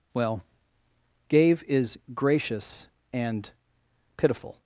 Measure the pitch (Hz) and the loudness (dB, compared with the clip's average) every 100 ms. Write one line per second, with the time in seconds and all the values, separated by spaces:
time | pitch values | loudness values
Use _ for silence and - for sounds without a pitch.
0 | _ 127 113 113 - _ _ _ _ _ | _ -4 -2 -4 -10 _ _ _ _ _
1 | _ _ _ 151 165 170 - 135 117 - | _ _ _ 4 6 2 0 0 0 -8
2 | - 120 139 151 - 107 - - - _ | -14 -2 0 2 0 -8 -8 -16 -18 _
3 | _ 127 117 110 101 _ _ _ _ _ | _ -6 -4 -6 -10 _ _ _ _ _
4 | _ - 185 - - - | _ 0 0 0 -10 -20